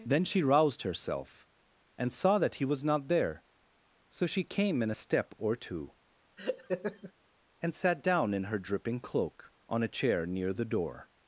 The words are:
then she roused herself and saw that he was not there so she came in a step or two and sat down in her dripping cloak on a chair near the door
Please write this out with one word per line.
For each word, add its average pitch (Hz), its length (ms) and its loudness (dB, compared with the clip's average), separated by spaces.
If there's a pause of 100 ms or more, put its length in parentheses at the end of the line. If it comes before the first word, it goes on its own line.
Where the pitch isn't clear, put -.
then 139 180 4
she 180 200 2
roused 143 380 4
herself - 640 -6 (500)
and 123 140 -2
saw 196 260 4
that 151 180 2
he 135 100 0
was 135 180 -2
not 151 240 0
there 127 360 0 (640)
so - 160 -2
she 175 180 -2
came 190 380 0
in 110 100 0
a 110 40 -2
step - 440 -2
or 110 180 0
two 78 380 -8 (1700)
and 170 120 -2
sat 175 300 0
down 160 300 2
in 98 120 0
her 107 140 -2
dripping 101 400 -2
cloak - 540 -4 (160)
on 117 140 0
a 110 40 0
chair 98 380 0
near 92 280 -2
the 113 120 -2
door 87 440 -4 (180)